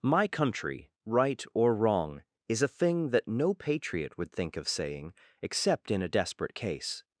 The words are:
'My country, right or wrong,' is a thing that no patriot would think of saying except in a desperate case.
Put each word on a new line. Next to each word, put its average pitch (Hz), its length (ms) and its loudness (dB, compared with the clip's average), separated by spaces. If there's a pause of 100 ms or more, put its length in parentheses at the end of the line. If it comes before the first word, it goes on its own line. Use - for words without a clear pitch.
'My 170 240 4
country, 80 600 -2 (160)
right 131 380 2 (100)
or 117 220 4
wrong,' 90 480 2 (260)
is 113 140 2
a 139 40 2
thing 170 420 0
that 117 180 2
no 143 260 2
patriot 98 640 -4
would 87 140 -4
think 85 260 -4
of 76 100 -6
saying 73 460 -4 (300)
except - 480 0
in 98 100 2
a 90 80 -2
desperate - 460 -2
case. - 480 -6 (160)